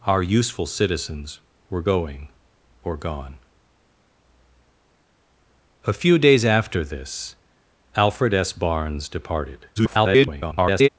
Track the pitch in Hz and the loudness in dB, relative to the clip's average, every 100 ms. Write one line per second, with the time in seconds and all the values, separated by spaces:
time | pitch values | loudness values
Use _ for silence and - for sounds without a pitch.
0 | - 95 90 110 117 - 85 - 101 82 | 0 0 2 0 0 -4 -8 -2 -2 -2
1 | - 76 73 - _ _ _ 90 85 92 | -6 -12 -12 -18 _ _ _ -4 0 0
2 | 80 69 71 _ _ _ _ _ 90 76 | -2 -10 -18 _ _ _ _ _ -10 -8
3 | 82 76 69 65 _ _ _ _ _ _ | -8 -8 -12 -18 _ _ _ _ _ _
4 | _ _ _ _ _ _ _ _ _ _ | _ _ _ _ _ _ _ _ _ _
5 | _ _ _ _ _ _ _ _ - 101 | _ _ _ _ _ _ _ _ -6 0
6 | 175 170 143 135 113 110 - 92 76 71 | 2 6 6 6 4 2 0 -4 -4 -8
7 | 65 - - - _ _ _ _ _ - | -12 -12 -14 -18 _ _ _ _ _ 0
8 | 104 - 120 95 90 - 87 80 78 76 | 0 2 0 2 -2 -2 -2 -2 -4 -6
9 | 73 85 - 80 69 67 - 107 113 110 | -8 -12 -6 -6 -6 -12 -12 -2 0 2
10 | 110 113 139 71 80 78 90 98 139 | 4 4 4 -2 -6 0 0 4 2